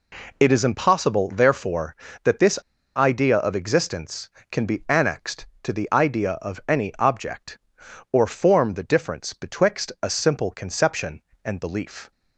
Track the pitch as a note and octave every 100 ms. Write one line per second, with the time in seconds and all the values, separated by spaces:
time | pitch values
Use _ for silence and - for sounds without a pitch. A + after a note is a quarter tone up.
0 | _ - - _ C#3 B2+ B2+ A2 - F#3
1 | - G#2 F#2+ F#2+ B2+ B2+ G2 E2+ D#2+ _
2 | - - - - G3 - _ _ _ C3
3 | C3+ A#2+ C3+ G#2+ G2+ G2 F#2 D3 - F#2
4 | D#2 - - _ _ - A2+ A2 - D3+
5 | B2 D#2 - - - _ - G#2+ G#2 B2+
6 | D#3 A#2 G2 F2 G2+ F#2+ - D3 G2+ -
7 | B2 A#2+ - - - - _ _ - -
8 | - B2+ A2 - F3+ F#3+ A#2 F#2+ E2+ D#3+
9 | - D#2 - - F#2 - G3 G3 - -
10 | G2+ - D#3+ C#3+ G2+ - F#2+ - D#3+ -
11 | F2 D#2 _ _ - F#2+ F2 G2 F#2 -
12 | - _ _